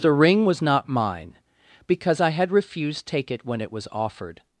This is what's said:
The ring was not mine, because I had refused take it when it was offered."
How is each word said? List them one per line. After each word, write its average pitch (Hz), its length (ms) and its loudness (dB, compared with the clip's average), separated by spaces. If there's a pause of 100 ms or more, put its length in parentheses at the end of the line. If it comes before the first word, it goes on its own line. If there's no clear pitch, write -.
The 165 100 4
ring 170 340 6
was 175 180 0
not 143 260 2
mine, 101 480 -4 (480)
because 175 340 0
I 165 120 2
had 175 200 -2
refused 160 540 -2
take 143 240 -4
it 120 160 -6
when 117 160 -4
it 107 100 -8
was 107 200 -10
offered." 107 500 -8 (180)